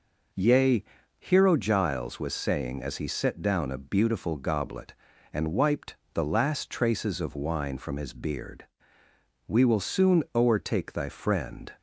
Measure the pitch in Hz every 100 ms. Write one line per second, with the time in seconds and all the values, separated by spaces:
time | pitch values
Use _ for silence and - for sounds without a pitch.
0 | _ _ _ - 101 127 135 117 - -
1 | _ _ - 185 190 156 107 101 85 64
2 | 60 - 73 - - 80 64 65 67 -
3 | 73 - 131 - 98 95 69 67 67 98
4 | 110 107 87 76 69 76 60 58 57 -
5 | _ _ _ 78 80 92 147 147 - -
6 | _ - 76 101 139 147 - - 117 110
7 | 107 85 78 71 73 80 71 67 - 71
8 | 71 62 78 67 53 50 - _ _ _
9 | _ _ _ _ - 107 127 107 - -
10 | 190 180 - 117 120 107 - 104 - -
11 | 71 - - 95 62 57 52 -